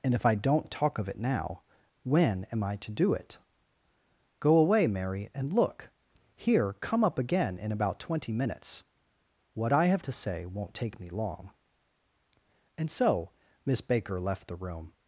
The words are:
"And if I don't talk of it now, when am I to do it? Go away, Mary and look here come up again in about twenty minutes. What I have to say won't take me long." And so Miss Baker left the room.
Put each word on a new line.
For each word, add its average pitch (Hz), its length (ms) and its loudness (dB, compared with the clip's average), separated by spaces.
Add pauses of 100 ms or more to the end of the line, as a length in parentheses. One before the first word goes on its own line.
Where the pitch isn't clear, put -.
"And 127 100 2
if - 120 -2
I 113 100 6
don't 131 360 0
talk - 260 -2
of 98 100 -4
it - 120 -8
now, 101 420 -4 (420)
when 127 480 2
am 110 120 0
I 101 140 -2
to - 140 -10
do 147 220 2
it? - 240 -6 (1000)
Go 156 180 6
away, 175 300 6
Mary 95 460 -2
and 139 200 -4
look - 360 0 (520)
here 127 320 2
come 233 300 0
up - 160 2
again 127 400 0
in 107 120 -4
about 104 280 0
twenty 160 320 -6
minutes. 113 520 -4 (680)
What 113 180 0
I 151 140 4
have 180 180 2
to - 80 -6
say 87 340 -4
won't 92 280 -8
take 113 260 -6
me 90 80 -12
long." 92 440 -6 (1300)
And 160 140 -4
so 127 400 0 (340)
Miss 127 140 2
Baker 101 400 0
left 92 300 -4
the 87 60 -8
room. 82 380 -10 (140)